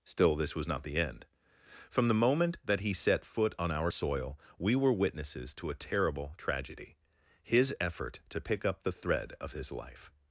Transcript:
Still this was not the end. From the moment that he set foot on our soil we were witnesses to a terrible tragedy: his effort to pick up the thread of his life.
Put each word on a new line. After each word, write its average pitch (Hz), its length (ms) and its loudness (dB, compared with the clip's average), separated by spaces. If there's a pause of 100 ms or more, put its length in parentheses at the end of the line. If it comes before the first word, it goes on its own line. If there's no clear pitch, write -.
Still 82 320 4
this 76 200 -2
was 78 120 -4
not 71 160 -4
the 71 140 -4
end. 62 280 -2 (640)
From 120 180 2
the 117 60 4
moment 147 500 2
that 101 160 0
he 101 140 0
set - 320 2
foot 110 340 0
on 87 120 0
our 78 200 0
soil 71 500 -2 (200)
we 107 180 2
were 135 160 4
witnesses 73 640 -2
to 80 160 -6
a 73 40 -4
terrible 76 640 -2
tragedy: - 600 -6 (460)
his 131 380 4
effort 69 480 -6
to - 120 -4
pick 104 240 -2
up 95 180 -2
the 92 80 0
thread 76 480 -2
of - 140 -8
his 71 180 -4
life. 60 400 -12 (200)